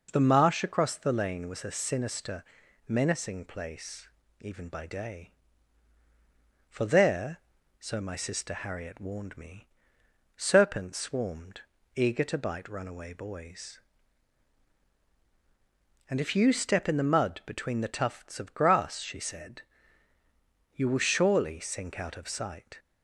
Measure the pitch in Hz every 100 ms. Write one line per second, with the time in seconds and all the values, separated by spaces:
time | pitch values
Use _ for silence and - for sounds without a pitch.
0 | - 147 135 135 160 - 190 - 160 -
1 | 143 117 98 90 87 92 104 - - 131
2 | 120 - - 90 - - _ _ - 113
3 | 147 165 - 92 85 - 82 80 - -
4 | - _ _ _ 104 95 87 82 82 95
5 | 113 90 82 _ _ _ _ _ _ _
6 | _ _ _ _ _ _ _ - 107 160
7 | 185 87 123 170 _ _ _ _ - 110
8 | 95 90 - - - 87 101 90 85 -
9 | 95 101 101 - 80 95 _ _ _ _
10 | _ _ _ - - 196 202 107 90 -
11 | - 131 107 82 87 - - _ _ -
12 | 120 117 147 151 113 85 92 101 92 87
13 | 85 87 101 92 85 90 - - _ _
14 | _ _ _ _ _ _ _ _ _ _
15 | _ _ _ _ _ _ _ _ _ _
16 | _ 131 151 196 240 247 - 185 - 147
17 | 139 160 107 - - - - 117 110 -
18 | 123 - - - 101 - 156 180 - -
19 | - 90 - 85 - 120 - _ _ _
20 | _ _ _ _ _ _ _ - 131 127
21 | - - 185 196 82 80 - - 90 -
22 | 85 - - - 107 85 _ - _ _